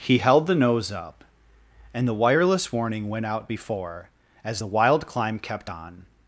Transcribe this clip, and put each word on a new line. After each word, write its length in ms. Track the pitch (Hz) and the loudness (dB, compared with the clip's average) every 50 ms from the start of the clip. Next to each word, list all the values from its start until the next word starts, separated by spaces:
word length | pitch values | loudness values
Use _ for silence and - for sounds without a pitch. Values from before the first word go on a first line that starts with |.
| - | 2
He 140 | - 127 | 2 2
held 300 | 120 104 131 131 156 160 | 2 4 6 4 4 4
the 80 | 175 185 | 2 2
nose 360 | 156 127 120 117 117 101 92 | 2 2 2 2 0 -2 -6
up, 320 | 101 90 82 82 - _ - _ _ _ _ _ _ _ _ _ _ - - - - | -10 -10 -10 -12 -16 _ -20 _ _ _ _ _ _ _ _ _ _ -20 -20 -10 -6
and 140 | 117 127 | -2 -2
the 120 | 120 110 104 | -2 0 2
wireless 540 | 113 120 135 160 175 185 190 180 185 - - | 4 4 4 4 4 2 2 0 -2 -4 -4
warning 340 | 117 117 113 110 107 104 | -4 -2 -2 -4 -4 -6
went 200 | 104 110 110 113 | -6 -6 -6 -4
out 240 | 107 107 110 107 - | -4 -4 -6 -4 -6
before 640 | 113 101 - - 110 98 90 85 85 87 87 _ _ _ _ _ _ _ - | -8 -8 -6 -6 -6 -6 -6 -8 -10 -14 -18 _ _ _ _ _ _ _ -8
as 160 | 107 113 90 | -6 -6 -6
the 80 | 110 | -6
wild 400 | 98 98 107 113 123 147 156 - | -2 4 6 6 6 6 4 0
climb 320 | - - 123 110 110 110 104 | -4 -4 -2 -2 -2 -4 -6
kept 320 | - - 113 104 - | -6 -8 -8 -8 -8
on. 380 | - 87 82 82 87 87 90 92 _ _ _ _ | -10 -12 -12 -12 -16 -16 -20 -20 _ _ _ _